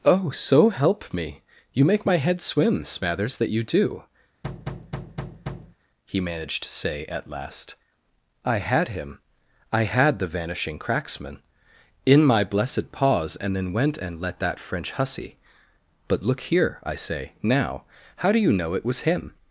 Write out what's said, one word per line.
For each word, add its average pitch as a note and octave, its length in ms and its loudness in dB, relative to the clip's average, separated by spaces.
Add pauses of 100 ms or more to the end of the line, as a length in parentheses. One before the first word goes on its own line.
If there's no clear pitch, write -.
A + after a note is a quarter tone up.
"Oh, F3+ 280 4
so E3 380 6
help F3+ 440 0
me! D#2 300 -6 (300)
You C3+ 120 6
make G3+ 220 2
my F#3 100 4
head F3 240 0
swim, C#3+ 440 2
Smathers, F#2 520 -2
that - 140 0
you A2+ 120 0
do!" - 420 0 (2000)
he F#2+ 160 -2
managed E2 420 -6
to - 60 -8
say D2+ 380 -4
at - 220 -8
last. - 460 -10 (720)
"I A#2 140 0
had B2+ 300 0
him D2+ 300 -8 (500)
I A2 140 2
had A#2+ 360 2
the F2 120 -2
Vanishing E2 480 -6
Cracksman F#2 640 -6 (640)
in C#3+ 180 8
my A2 220 6
blessed G#2 480 -2
paws G#2+ 420 0
and G2 180 -4
then F#2 200 -2
went C#3+ 240 0
and F2 240 -8
let F2+ 180 -6
that F2+ 200 -2
French - 320 -6
hussy - 480 -6 (680)
But F2+ 160 0
look C3 160 0
here; - 440 0
I D2+ 120 -4
say, C#2+ 460 -6
now, G#2 420 0 (320)
how F#3+ 160 0
do A3+ 80 2
you F3 140 4
know E2+ 200 0
it G2 120 -4
was B2 160 -2
him? E3+ 320 -2 (160)